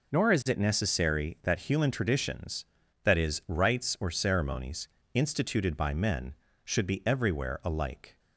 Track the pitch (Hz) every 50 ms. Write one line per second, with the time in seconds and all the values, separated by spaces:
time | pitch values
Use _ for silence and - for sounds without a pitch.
0 | _ _ 135 156 208 226 202 147 - 135 - - 101 104 104 - 104 - - -
1 | 87 78 76 76 73 78 - _ - 90 85 - - - 135 156 156 139 - -
2 | 98 92 131 143 - - - - - - - - - _ _ _ _ _ _ _
3 | _ 104 92 82 82 78 73 - _ - 90 78 92 110 123 123 - - - -
4 | 101 87 - - - 98 95 90 76 69 67 65 64 65 - - - _ _ _
5 | _ _ _ 117 147 147 - - 143 - - - 92 92 76 - 78 71 71 80
6 | 98 110 82 62 64 64 65 _ _ _ _ _ _ - - 127 98 87 98 -
7 | - 110 131 131 123 104 82 71 67 64 67 - - 87 78 78 73 67 - -
8 | - - - _ _ _ _